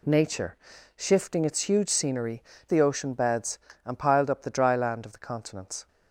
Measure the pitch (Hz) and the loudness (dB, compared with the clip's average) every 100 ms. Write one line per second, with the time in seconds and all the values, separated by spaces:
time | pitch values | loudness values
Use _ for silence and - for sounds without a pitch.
0 | - 151 156 - 90 - - - - _ | 2 2 2 -4 -8 -10 -20 -20 -20 _
1 | - 196 - 175 156 - - 202 202 - | 0 0 2 -2 -2 -2 0 0 0 -2
2 | 147 127 117 113 _ - _ 160 143 135 | -2 -4 -6 -8 _ -20 _ 4 4 2
3 | 139 123 120 117 - - _ - 117 123 | -6 0 0 0 -4 -10 _ -16 -10 -2
4 | 147 139 143 135 - - 127 123 120 117 | 4 4 2 -2 -4 2 2 2 0 -4
5 | 110 - - 117 - 101 92 - - _ | -10 -16 -10 -10 -10 -14 -12 -14 -16 _
6 | _ | _